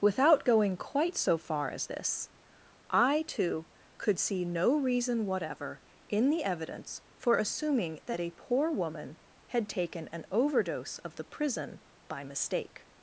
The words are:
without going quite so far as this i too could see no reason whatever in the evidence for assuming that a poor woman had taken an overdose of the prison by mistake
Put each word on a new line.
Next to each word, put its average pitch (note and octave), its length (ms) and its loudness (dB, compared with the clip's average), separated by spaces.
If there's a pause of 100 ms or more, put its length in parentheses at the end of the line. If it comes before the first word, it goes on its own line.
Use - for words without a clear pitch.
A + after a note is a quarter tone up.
without C4 420 4
going G#3+ 320 4
quite D4+ 400 -2
so E3+ 220 2
far D3 320 -2
as - 180 -6
this - 460 -6 (580)
i F#3 340 2
too D#3+ 440 -2 (300)
could G3 220 0
see F#3 260 0
no F3 340 2
reason B3 480 0
whatever D#3 560 -4 (260)
in A#3 220 4
the E4 120 2
evidence - 600 -4 (140)
for A#3+ 200 4
assuming G#3+ 680 0
that - 160 -4
a E3+ 100 -2
poor C#4+ 400 0
woman D#3+ 460 -4 (300)
had A3+ 220 -2
taken F3 400 -4
an E3 220 -8
overdose G3+ 680 0
of - 180 -12
the D#3+ 80 -8
prison - 560 -4 (260)
by C#3+ 160 -8
mistake - 640 -6 (160)